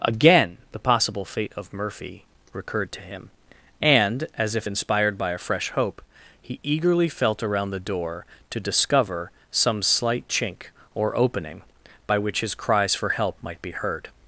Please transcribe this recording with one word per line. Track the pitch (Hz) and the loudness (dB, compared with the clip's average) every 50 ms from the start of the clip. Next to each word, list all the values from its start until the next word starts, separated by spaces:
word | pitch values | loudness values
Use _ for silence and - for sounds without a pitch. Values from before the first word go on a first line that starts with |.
Again | - 120 113 110 139 160 180 160 110 85 87 - - _ | 0 0 0 6 6 8 8 8 4 2 -4 -16 -20 _
the | - - | -14 -4
possible | - 127 120 117 - - 98 104 95 | 2 2 2 2 2 -2 -4 -6 -8
fate | - - 117 107 98 - | -6 -4 -6 -6 -4 -6
of | - 98 - - | -12 -12 -10 -8
Murphy | 98 104 104 - - - - 92 - - _ _ _ _ - - | -6 -6 -6 -8 -10 -12 -12 -12 -14 -20 _ _ _ _ -12 -12
recurred | 101 - - - 107 98 90 - | -12 -10 -4 -4 -4 -4 -4 -8
to | - | -14
him, | 90 87 101 92 - - _ _ _ _ - - - _ _ _ | -12 -12 -14 -14 -14 -18 _ _ _ _ -20 -20 -20 _ _ _
and, | - 151 143 120 107 101 113 135 151 - - | 2 4 6 6 4 2 0 -2 -6 -8 -2
as | - 113 107 110 | -2 -2 0 0
if | 110 - | -2 -2
inspired | 107 101 - - - 107 104 107 107 101 | -2 -4 -4 -2 0 2 2 2 0 0
by | 98 98 90 | -2 -4 -4
a | 87 90 | -4 -4
fresh | - - 104 90 - - | -2 -2 -2 -2 -2 -2
hope, | - 139 123 101 - - - _ _ - - - - _ | -2 -2 -2 -2 -4 -10 -20 _ _ -20 -20 -20 -20 _
he | _ - 131 - | _ -12 -10 -8
eagerly | - 147 147 160 160 175 175 170 170 160 | -2 -2 -2 2 2 2 4 4 2 0
felt | - - 135 110 107 - | 0 2 2 2 2 0
around | 113 104 104 98 101 98 | -2 0 0 0 0 0
the | 95 95 | -4 -4
door | 95 104 98 90 85 82 85 87 - _ - - _ _ | -4 -2 -2 -2 -2 -4 -4 -8 -12 _ -20 -20 _ _
to | - 117 | -8 -6
discover | 95 104 - - - - 143 139 117 95 90 85 87 - _ _ _ _ | -4 0 2 2 2 4 4 4 4 2 -2 -6 -8 -10 _ _ _ _
some | - - - 123 110 104 | -2 0 2 2 2 0
slight | 98 - - - 120 117 120 123 - - | 0 0 0 2 2 0 -2 -2 -4 -4
chink, | - - - 98 87 _ - - _ - - _ _ | -2 -2 -2 -4 -6 _ -18 -20 _ -20 -20 _ _
or | 107 107 107 - | -2 0 0 2
opening, | 117 123 127 - 98 82 76 80 - - - _ _ _ - - _ _ | 2 2 2 2 -4 -6 -6 -12 -14 -18 -20 _ _ _ -20 -20 _ _
by | - 104 104 | 0 2 2
which | 104 104 101 - | 2 0 -2 -2
his | - 107 - | -4 -4 -6
cries | - - - 113 104 101 95 - | -4 0 2 4 4 4 2 0
for | - 110 98 | 0 0 -2
help | - - 107 95 - - | 0 0 0 -2 -2 -6
might | - 87 85 - | -10 -10 -10 -8
be | - 90 | -10 -10
heard. | 82 - - 101 85 80 - - _ _ _ | -8 -4 -4 -4 -4 -4 -8 -14 _ _ _